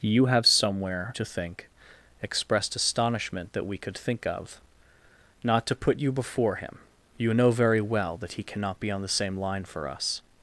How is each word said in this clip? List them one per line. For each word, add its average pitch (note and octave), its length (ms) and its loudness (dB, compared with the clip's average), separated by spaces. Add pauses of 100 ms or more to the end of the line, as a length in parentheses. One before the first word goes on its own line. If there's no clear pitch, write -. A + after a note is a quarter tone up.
You A2 220 6
have B2 220 4
somewhere, G2 640 2
to - 120 -4
think, F2 460 -8 (540)
expressed - 500 -2
astonishment A#2 760 -2
that F#2+ 160 -4
we G2 100 -6
could - 180 -10
think - 300 -4
of, F2+ 320 -6 (880)
not A#2 240 4
to A#2+ 80 0
put - 200 2
you C3+ 140 0
before A#2+ 460 0
him, - 240 -12 (380)
you A2+ 160 2
know B2 180 6
very A2+ 280 4
well G#2 360 -2
that - 160 -10
he A2 100 -8
cannot G2+ 380 -6
be G#2+ 100 -4
on G2 120 -2
the F#2+ 60 -6
same F#2+ 300 -2
line F#2+ 260 -4
for D2+ 240 -8
us. - 340 -6 (200)